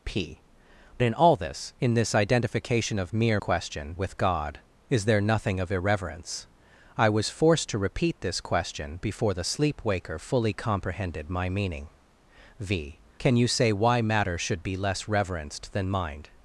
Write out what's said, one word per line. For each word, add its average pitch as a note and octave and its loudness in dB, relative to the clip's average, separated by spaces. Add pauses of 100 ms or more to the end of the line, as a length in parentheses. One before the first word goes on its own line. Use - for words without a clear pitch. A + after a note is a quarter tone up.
P. F2+ -6 (600)
In A#2 2
all D#3 6
this, - -8
in A#2+ 4
this A2+ 2
identification A2+ 2
of F2+ -4
mere A2 2
question E2 -2
with F2+ -6
God, D#2+ 0 (280)
is A2 0
there G#2+ 4
nothing G#2 2
of F2+ -2
irreverence? F#2 -2 (500)
I A2+ 4
was G#2+ 2
forced D#3+ 4
to A2+ -2
repeat B2 -2
this F2+ -4
question - -4
before G#2 -2
the F2 -4
sleep - -2
waker F2+ -2
fully A2+ 0
comprehended F2+ -4
my F2+ -2
meaning. F2+ -4 (720)
V. F2+ -4 (200)
Can B2+ 4
you A#2+ 6
say A2+ 2
why A#2 2
matter G#2 0
should E2+ -4
be F#2+ -4
less F#2+ -2
reverenced F#2 -2
than F#2+ -2
mind? D#2+ -4 (140)